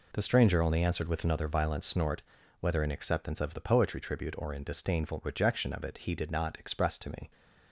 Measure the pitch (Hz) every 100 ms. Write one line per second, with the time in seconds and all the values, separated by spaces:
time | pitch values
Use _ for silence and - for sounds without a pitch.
0 | _ - - 123 113 87 82 80 87 -
1 | 82 82 85 78 76 78 78 76 - 90
2 | 78 71 - - _ _ 87 80 76 71
3 | - 80 - 78 73 - - 120 98 -
4 | - 71 76 - 76 71 71 73 - 82
5 | 76 78 76 - 104 - 76 73 73 -
6 | - 85 80 80 80 - - - 87 -
7 | - - - _ _ _ _